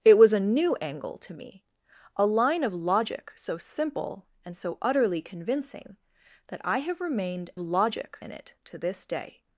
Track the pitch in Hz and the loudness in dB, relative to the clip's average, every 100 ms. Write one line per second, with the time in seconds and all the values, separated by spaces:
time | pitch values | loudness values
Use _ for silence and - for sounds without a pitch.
0 | 220 208 220 208 196 247 349 285 151 147 | 10 10 10 8 2 2 0 -2 -4 -6
1 | - - - 160 - 190 _ _ _ - | -10 -10 -14 -14 -16 -18 _ _ _ -20
2 | - - 208 214 254 339 262 180 170 196 | -12 0 2 4 2 2 -2 -2 0 2
3 | 233 - - - - 170 - - 311 285 | 0 -6 -12 -12 -8 -8 -8 -6 -4 -4
4 | 156 196 _ _ 180 175 175 - 240 269 | -8 -10 _ _ -14 -8 -8 -4 0 2
5 | 226 170 160 175 170 285 262 - - 190 | 2 0 -6 -10 -4 -4 -4 -12 -18 -20
6 | _ _ _ _ - - - 220 302 349 | _ _ _ _ -14 -8 -2 -2 -2 -4
7 | 349 233 185 180 175 - 170 180 226 220 | -4 -2 -2 -6 -8 -10 -2 2 2 0
8 | - - - - - _ - 160 170 196 | -10 -14 -14 -14 -16 _ -18 -6 -6 -6
9 | - 156 - - _ | -8 -8 -8 -18 _